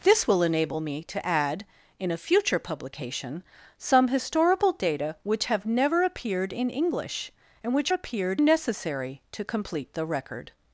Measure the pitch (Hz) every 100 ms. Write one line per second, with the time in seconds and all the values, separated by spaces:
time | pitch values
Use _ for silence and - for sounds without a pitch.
0 | 370 427 - 190 170 165 160 160 156 147
1 | 165 - - 165 143 165 208 _ _ _
2 | 185 165 - 330 - - - 151 131 -
3 | 127 - 127 156 - - - _ - 262
4 | 254 262 - 320 339 370 392 - 180 147
5 | 151 160 202 214 - 214 214 233 277 339
6 | 359 359 226 185 190 208 247 - 339 220
7 | - - - _ _ _ 226 269 285 370
8 | - 226 185 190 302 320 - 208 170 139
9 | 131 139 _ - 202 226 196 160 127 -
10 | 160 147 - 120 - _ _